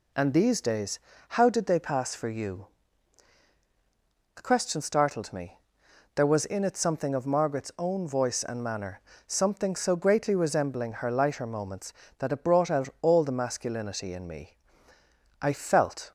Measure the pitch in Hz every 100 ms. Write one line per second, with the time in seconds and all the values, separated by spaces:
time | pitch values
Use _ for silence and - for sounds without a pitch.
0 | _ - 139 139 233 233 117 110 101 -
1 | _ - _ - 240 233 196 170 - 139
2 | 127 - 117 110 104 92 95 _ _ _
3 | _ _ _ _ _ _ _ _ _ _
4 | _ _ _ - - 247 - 160 - 151
5 | 147 - 101 95 87 - _ _ _ -
6 | _ - 147 151 - 202 196 - 175 160
7 | 143 135 131 143 156 139 - - 175 190
8 | 170 135 127 - - 120 117 110 98 92
9 | _ - _ - 196 202 196 175 - 180
10 | 196 214 - 190 160 156 143 127 117 110
11 | 120 123 143 143 117 110 98 95 - -
12 | - _ 135 139 170 175 175 147 131 -
13 | 160 170 143 127 123 - 127 113 104 -
14 | 98 90 87 78 71 _ _ _ _ _
15 | _ _ _ _ 143 143 - 185 92 -
16 | -